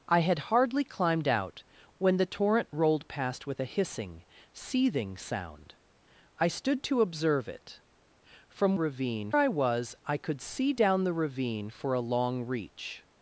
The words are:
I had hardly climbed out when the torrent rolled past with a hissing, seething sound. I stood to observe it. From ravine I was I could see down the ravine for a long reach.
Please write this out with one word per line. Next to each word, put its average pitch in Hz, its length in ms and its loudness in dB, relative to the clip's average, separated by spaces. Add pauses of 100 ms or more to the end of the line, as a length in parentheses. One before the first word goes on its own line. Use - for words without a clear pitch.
I 170 140 4
had 165 180 2 (100)
hardly 254 340 2
climbed 165 440 0
out 104 360 0 (340)
when 190 200 4
the 185 80 4
torrent 208 460 0
rolled 156 360 2
past 127 380 -6
with 135 140 -6
a 131 60 -2
hissing, 101 580 -6 (300)
seething 143 640 -2
sound. 80 580 -8 (640)
I 170 80 4
stood 262 360 -2
to 254 180 0
observe 156 460 0
it. - 340 -16 (680)
From 196 280 2
ravine 127 600 -2
I 285 120 4
was 123 480 0 (100)
I 147 120 -2
could 147 220 -4
see 269 320 -2
down 190 320 4
the 180 100 0
ravine 127 560 -2
for 131 240 -2
a 127 60 2
long 123 460 0
reach. - 580 -8 (180)